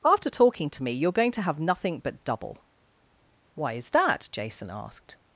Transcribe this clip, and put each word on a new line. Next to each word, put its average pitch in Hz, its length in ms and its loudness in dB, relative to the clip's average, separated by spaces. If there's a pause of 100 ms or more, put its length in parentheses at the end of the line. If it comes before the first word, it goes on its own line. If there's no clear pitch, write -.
"After 330 260 4
talking 240 420 4
to - 120 -6
me 123 80 -2
you're 143 200 2
going 233 200 2
to 240 100 -4
have 156 180 -2
nothing 170 400 -2
but - 240 -8
double." 110 340 -6 (960)
"Why 143 180 -4
is 120 160 -10
that?" - 420 2
Jason 107 400 -6
asked. - 460 -14 (180)